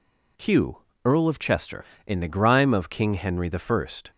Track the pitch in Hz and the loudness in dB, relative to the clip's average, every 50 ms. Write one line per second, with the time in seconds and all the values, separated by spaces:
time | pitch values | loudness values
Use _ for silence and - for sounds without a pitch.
0 | _ _ _ _ _ _ _ _ - - 202 139 85 64 - - _ _ _ _ | _ _ _ _ _ _ _ _ -2 2 2 2 2 0 -6 -14 _ _ _ _
1 | _ 123 139 165 160 160 147 - - - 98 85 - - - - - - - _ | _ 2 2 2 2 0 -2 -4 -2 -2 0 -2 -2 -8 -12 -16 -18 -20 -20 _
2 | _ - 101 90 87 82 76 98 107 113 123 135 139 139 117 95 87 - - - | _ -4 -4 -4 -4 -4 0 2 4 4 4 4 4 4 2 0 -2 -4 -4 -2
3 | 110 104 104 92 - 98 90 87 87 87 85 87 - - 120 98 65 - - - | -2 0 0 -2 -2 -4 -2 -2 -2 -4 -4 -6 -2 -2 -2 -2 -2 -4 -10 -16
4 | - - _ | -16 -18 _